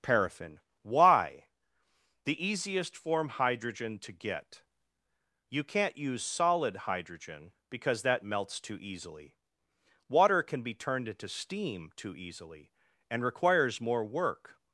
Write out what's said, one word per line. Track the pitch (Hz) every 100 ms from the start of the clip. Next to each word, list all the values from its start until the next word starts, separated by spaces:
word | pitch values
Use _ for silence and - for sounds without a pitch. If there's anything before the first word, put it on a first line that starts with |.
"Paraffin | - 117 90 - 85 76 _ _
why?" | 104 127 180 139 78 67 _ _ _ _ _ _ _ _
"The | - 147
easiest | 185 202 202 190 170 -
form | 160 160 151
hydrogen | - 123 123 117 107 113 107
to | -
get. | 90 107 82 - - _ _ _ _ _ _ _ _ _
You | 139
can't | 147 202 202 -
use | 139 120
solid | - - 170 175 131 92
hydrogen, | - 92 85 85 - 76 78 _ _
because | 123 143 117
that | 131 123
melts | 101 104 98 -
too | - 101
easily. | 98 92 87 78 76 _ _ _ _ _ _ _ _
Water | 139 202 185
can | - 139
be | 117
turned | 110 - 131 113
into | 104 98
steam | - - 196 185 95 80 -
too | 107 78
easily, | 90 - 82 78 71 _ _ _ _
and | 117
requires | 123 - 175 180 135 -
more | 117 120 107
work. | 143 165 - - - _